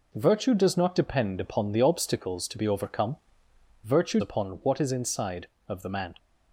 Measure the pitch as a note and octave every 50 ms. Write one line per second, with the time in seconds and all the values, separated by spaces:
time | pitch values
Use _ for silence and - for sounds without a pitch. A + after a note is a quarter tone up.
0 | _ _ _ G#2+ A2+ E3 G#3+ G#3+ - C4 B3+ F#3+ F#3+ F3 - F3 F3 F3+ F3+ -
1 | D#3 - - C#3 A2+ G2 F#2+ F2+ F#2+ - - A#2+ G#2 G#2 G#2 A2 B2 D3 - -
2 | - - - - - F#2+ F#2 F2 - - - A2 A2 G#2+ G2+ F#2+ G#2 - - -
3 | G#2+ A2 D3+ _ _ _ _ _ _ _ _ _ _ _ _ _ - G#2 C3 D#3+
4 | F3 - - A3 G3+ - - A2+ G2+ F#2+ F#2+ F#2 - C3 C3+ - D#3 B2+ C3 B2
5 | A#2+ - - - A2+ F#2+ F2+ F2 F2 _ _ _ _ - G#2 F#2 - G2 G2 G2
6 | F#2 E2+ E2+ - _ _ _ _ _ _